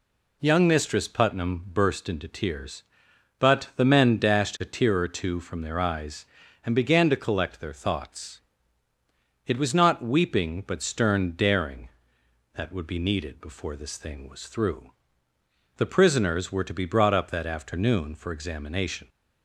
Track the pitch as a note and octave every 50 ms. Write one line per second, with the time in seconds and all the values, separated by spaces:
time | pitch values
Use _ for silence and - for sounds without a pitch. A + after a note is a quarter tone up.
0 | _ _ _ _ _ _ _ _ C#3+ D3 D3+ F3 F3+ E3+ D#3+ D3 - - - G#2
1 | - - - - A#2 G#2 - F#2+ F2 F2+ F#2 E2+ F2 G2+ E2+ G#2 G2+ F#2+ - -
2 | _ - F2 D2 - D#2+ - - A2+ F#2 D2+ C#2 C#2 D2 - - _ _ _ _
3 | _ _ _ _ _ _ _ _ C3 C3 C#3+ C#3 - - _ - B2+ C3 C#3+ C#3+
4 | C3 A#2+ A2+ G2+ G#2+ G#2 G#2 G#2 G2+ - - - F#2 - - - B2+ A#2 G2 F2+
5 | F2 F2 - - - F#2 F2 F2 E2 - F2+ E2 D#2+ D#2 D#2+ F2 F2+ F2 D#2+ D#2
6 | D2+ D2+ D2+ - - _ _ - - - _ _ _ A#2+ A#2 B2+ A#2+ B2+ D#3+ E3+
7 | E3+ D#3 C3+ - - - G#2 F#2+ F2 - - _ - D#2 C#2+ - - G#2 F2 D2
8 | - - _ - - - - - _ _ _ _ _ _ _ _ _ _ _ _
9 | _ _ _ _ _ _ _ _ _ - B2 A#2+ D3 B2+ C3 F3 E3+ E3+ D#3+ -
10 | B2 A2+ B2+ E3 F3 E3+ - G#2 F2 D#2+ E2 F#2 G2 - F#2+ D#2+ - - - -
11 | A#2+ G#2+ G2+ G2 F#2+ F2 E2 - G#2 G2+ G2+ F#2+ D#2+ C#2+ C2+ C2 C2 - _ _
12 | _ _ _ _ _ _ _ _ _ _ _ - E2 D2+ F#2 F#2 E2+ - F#2 E2+
13 | E2+ F#2+ G#2 F#2+ - C#2 B1+ - - D#2 - - - D#2+ D2 C#2 D2 - - -
14 | - D#2+ D2 C2+ C2+ C2+ C#2+ - - - - A#2 A2 F#2+ D#2 - - - _ _
15 | _ _ _ _ _ _ _ _ _ _ _ _ _ _ _ _ A#2 - - -
16 | F#3+ F3+ C#3+ B2 G#2 F2 E2 F2+ F#2 - G2 F#2+ F2+ - E2+ G2 F#2 F2 G#2 A2+
17 | G#2+ G#2 G2 F#2 E2+ - - E2+ D2+ E2 D#2+ D#2 - - - E2+ G2 B2 A#2+ F#2
18 | D2+ D2+ D#2+ - - F2 E2+ D2+ - F2 D#2+ D2+ D2 D2 D#2+ G2 F#2+ E2 - -
19 | - _ _ _ _ _ _ _